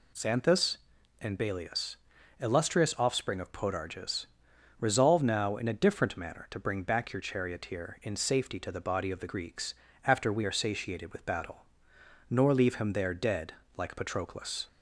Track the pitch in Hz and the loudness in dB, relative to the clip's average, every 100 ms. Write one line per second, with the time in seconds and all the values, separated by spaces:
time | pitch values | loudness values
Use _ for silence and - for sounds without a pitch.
0 | _ - 110 123 160 185 - - - _ | _ -4 0 2 4 4 2 -2 -14 _
1 | _ _ 113 95 110 92 82 - - - | _ _ -6 -2 -2 -4 -4 -6 -6 -12
2 | _ - - - 120 131 160 185 156 - | _ -20 -20 -6 2 2 4 4 4 4
3 | 123 - - 95 87 - 101 90 82 92 | 2 2 -2 -4 -6 -4 -2 -2 -6 -10
4 | 92 - - _ _ _ - - 113 107 | -6 -6 -8 _ _ _ -20 -4 2 6
5 | 135 170 131 107 101 107 117 104 202 - | 6 6 4 2 0 0 -2 4 2 4
6 | 131 - 85 - - - 104 98 92 113 | 0 0 -10 -12 -12 -6 -4 -4 0 0
7 | 113 98 - 101 90 87 - 87 85 - | 0 -8 -6 -4 -4 -6 -8 -8 -8 -10
8 | 113 101 - 135 127 92 - 90 92 92 | -8 -4 0 0 0 -8 -8 -6 -2 0
9 | 95 92 90 104 85 - - - - _ | -2 -4 -6 -6 -8 -8 -10 -10 -20 _
10 | - 131 117 104 101 - 110 101 - 87 | 2 2 2 0 -2 0 -2 -2 -6 -8
11 | 82 - - 85 - - _ _ _ - | -10 -10 -4 -4 -6 -14 _ _ _ -20
12 | - - - 123 139 135 123 - 107 101 | -20 -20 -2 4 6 6 4 4 -2 0
13 | 92 90 117 92 80 - _ - 87 - | -2 0 0 -2 -6 -14 _ -8 -8 -6
14 | 95 101 87 - - - - _ | -6 -4 -6 -10 -8 -8 -10 _